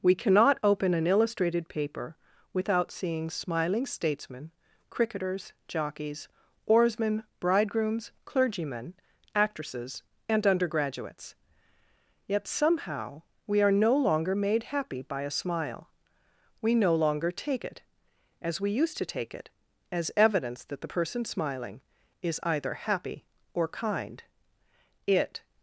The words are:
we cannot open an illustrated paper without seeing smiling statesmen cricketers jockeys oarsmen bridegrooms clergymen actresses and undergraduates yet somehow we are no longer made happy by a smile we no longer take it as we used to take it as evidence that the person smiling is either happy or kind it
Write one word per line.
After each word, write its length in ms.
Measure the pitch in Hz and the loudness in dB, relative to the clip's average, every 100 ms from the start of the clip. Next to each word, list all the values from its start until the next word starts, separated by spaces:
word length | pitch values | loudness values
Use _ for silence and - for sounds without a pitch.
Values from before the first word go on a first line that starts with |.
we 120 | 180 | 4
cannot 420 | 185 220 196 247 - | 4 4 6 6 4
open 300 | 202 202 185 | 2 2 2
an 120 | 170 | 2
illustrated 640 | 165 202 226 - 175 170 165 | 4 4 2 0 0 0 -4
paper 480 | 156 147 131 123 - _ _ _ | -4 -4 -4 -10 -10 _ _ _
without 380 | 185 180 180 170 | -4 0 0 0
seeing 380 | - 175 160 160 | -4 -4 -2 -4
smiling 560 | - - 165 165 208 | -6 -4 -2 0 0
statesmen 640 | 269 - 160 143 - 127 156 _ _ _ _ | -2 -2 -2 -2 -8 -14 -14 _ _ _ _
cricketers 640 | - 226 196 185 190 - _ - | -2 -2 0 -4 -4 -8 _ -6
jockeys 600 | 165 151 151 151 147 - _ _ _ | -4 -4 -4 -8 -8 -14 _ _ _
oarsmen 580 | - 226 233 226 220 214 - _ | 2 4 4 2 -2 -2 -6 _
bridegrooms 720 | 180 190 214 226 220 226 - _ | 2 2 2 0 -2 -4 -8 _
clergymen 680 | - 269 254 - 151 120 131 - _ _ _ | -4 0 0 0 -4 -6 -8 -14 _ _ _
actresses 680 | 214 208 - - 123 127 - _ _ - | 0 0 0 -8 -8 -8 -12 _ _ 0
and 200 | 220 196 | 2 4
undergraduates 880 | 185 170 156 139 131 104 - - - _ _ _ _ _ _ _ _ | 4 2 0 -2 -4 -10 -12 -18 -20 _ _ _ _ _ _ _ _
yet 220 | - 202 - | -4 -4 -2
somehow 760 | - 302 330 - 139 110 147 _ _ - | 0 2 2 0 -6 -6 -10 _ _ 0
we 140 | 208 | 4
are 100 | 202 | 6
no 240 | 202 220 | 6 4
longer 400 | 277 247 156 165 | 4 4 2 2
made 280 | 196 202 226 | 0 2 0
happy 380 | - 285 269 127 | 0 -6 -4 -8
by 200 | 139 139 | -6 -4
a 100 | 143 | -4
smile 580 | - 180 170 143 - - _ _ _ _ _ _ _ | -4 -2 -2 -2 -6 -14 _ _ _ _ _ _ _
we 140 | 220 | 2
no 200 | 233 196 | 4 4
longer 360 | 165 156 151 170 | 4 4 2 -2
take 320 | - - 262 | -4 -4 -4
it 180 | - - _ _ _ _ _ _ | -4 -12 _ _ _ _ _ _
as 200 | 165 165 | -6 -2
we 100 | 202 | -2
used 260 | 214 320 - | 0 0 -2
to 80 | |
take 280 | 180 131 117 | -4 -4 -6
it 160 | - - _ _ _ _ | -10 -14 _ _ _ _
as 200 | 175 165 | -4 -2
evidence 480 | - 214 208 127 123 | 4 4 4 -2 -8
that 160 | - 143 | -10 -10
the 60 | |
person 400 | 147 175 165 240 | -4 -2 -2 -4
smiling 560 | 226 - 151 131 117 113 _ _ _ _ | -4 -4 -4 -4 -8 -12 _ _ _ _
is 180 | 170 156 | -6 -4
either 300 | 170 151 131 | -4 -4 -4
happy 500 | - - 190 135 - _ _ _ | -6 -4 -4 -4 -10 _ _ _
or 140 | 180 160 | -4 -4
kind 560 | - 220 165 101 - - _ _ _ _ _ _ _ - | -4 -4 -4 -6 -12 -20 _ _ _ _ _ _ _ 0
it 360 | 190 131 - _ _ | 2 0 -6 _ _